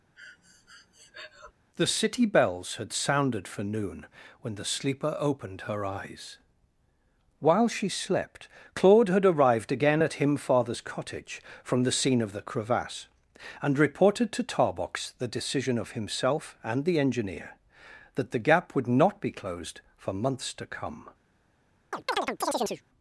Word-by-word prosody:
The - - +1
city 220 +2 +2
bells 90 - +2
had - - -9
sounded 130 -10 0
for 110 - -8
noon 100 -4 -6 0.4
when 115 - -8
the 100 - -11
sleeper 140 +2 -2
opened 135 -10 -4
her 105 -1 -5
eyes. 100 0 -9 1.0
While 190 +11 +5
she 210 -3 -3
slept, - - -3 0.3
Claude 205 +4 +8
had 195 +2 +3
arrived 125 - +4
again 150 +2 +4
at 155 -1 0
him 145 0 +3
father's 120 -4 +1
cottage - - -10 0.2
from 125 0 +1
the 130 - +2
scene 130 -4 +3
of 105 -3 -4
the 100 - -8
crevasse, - - -4 0.6
and 145 -1 +1
reported 195 - +4
to 245 - -2
Tarbox - - -2
the - - -7
decision 130 -4 -1
of 105 - -8
himself 105 -7 -3
and 130 +5 -3
the 175 -5 +2
engineer, 120 -9 -3 0.6
that - - -4
the 125 -4 -3
gap 160 +1 +4
would 135 -3 -1
not 125 +1 +4
be - - -3
closed 85 -2 -10 0.2
for - - -7
months 130 +7 -3
to - - -12
come. - - -11
135 Hz, 135 wpm, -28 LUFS, 110-155 Hz, 1.0 s, Claude